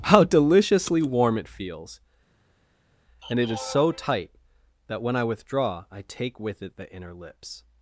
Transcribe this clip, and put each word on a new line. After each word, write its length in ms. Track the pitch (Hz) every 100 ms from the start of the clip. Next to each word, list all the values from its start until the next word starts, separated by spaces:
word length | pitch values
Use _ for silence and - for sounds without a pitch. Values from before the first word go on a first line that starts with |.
"How 180 | - 208
deliciously 800 | 180 165 147 185 208 196 - 165
warm 360 | 147 123 120 110
it 100 | 80
feels, 520 | - 95 80 85 - _ _ _ _ _ _ _ _ _ _ _ _ -
and 80 | 120
it 120 | 117
is 100 | 104
so 320 | - 139 160
tight 420 | 160 - 117 82 _ _ _ _ _ -
that 120 | 104
when 160 | 120 127
I 60 |
withdraw 640 | 117 107 - 135 120 87 -
I 120 | 98
take 360 | - - 127 -
with 220 | 107 98
it 160 | 95 -
the 160 | 95
inner 200 | 92 90
lips. 500 | 87 85 - - - _ _